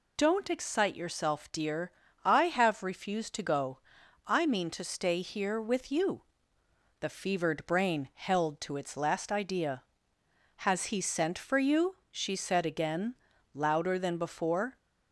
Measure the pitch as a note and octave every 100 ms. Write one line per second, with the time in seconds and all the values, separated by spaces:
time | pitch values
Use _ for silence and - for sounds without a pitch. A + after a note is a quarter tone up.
0 | _ - D4+ G4 F#4+ F4 - - G3+ -
1 | E3+ - D#3 D3 - - D3+ D#3 F3+ _
2 | _ _ - G3+ - B3+ A#3 G#3 F#3 F#3
3 | - G#3+ G#3+ - F3+ D3 C3 C3 _ -
4 | - _ - A#3 E4 G#3 E3+ - F3 -
5 | F#3 F3 F3+ G#3 G3 A3 A3 B3+ - C#4+
6 | F#4 - _ _ _ _ _ _ _ _
7 | D#3 - F#3 F#3+ E3+ D3+ - F3 G3 D#3
8 | C3+ - - F#3 D#3+ D3 - C#3+ C#3 -
9 | D3 F#3 - G#3 G3 F#3 D3+ B2+ _ _
10 | _ _ _ _ _ - G3+ F#3 - G3+
11 | - - D#3+ F#3 - C4+ C4+ D4+ F4+ -
12 | _ - - F#3+ - F3+ E3 D3+ D#3 D#3+
13 | A3 B3 _ _ _ C3 D3+ D#3 F3 F#3
14 | F3+ E3+ E3+ - E3 F3 B3 - _ _
15 | _